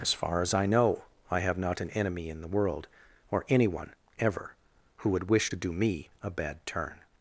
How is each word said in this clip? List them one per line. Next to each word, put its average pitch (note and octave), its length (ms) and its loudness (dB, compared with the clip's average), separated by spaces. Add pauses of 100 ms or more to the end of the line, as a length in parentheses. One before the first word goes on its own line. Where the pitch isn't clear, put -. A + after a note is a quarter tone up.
"As - 120 0
far E2 280 0
as F#2 140 0
I G2 100 4
know, A2 380 4 (260)
I F2+ 120 0
have F2+ 180 0
not F2+ 200 -2
an F2 120 -6
enemy F2 360 -2
in D#2+ 140 -10
the D#2+ 60 -10
world, F2 400 0 (420)
or - 200 0
anyone, G2+ 440 2 (240)
ever, - 380 -2 (420)
who - 140 -2
would F#2 180 -2
wish A2 220 4
to - 80 -2
do F2+ 180 -4
me F2+ 380 -2 (100)
a G#2 80 -4
bad E2 380 -6
turn." - 340 -6 (200)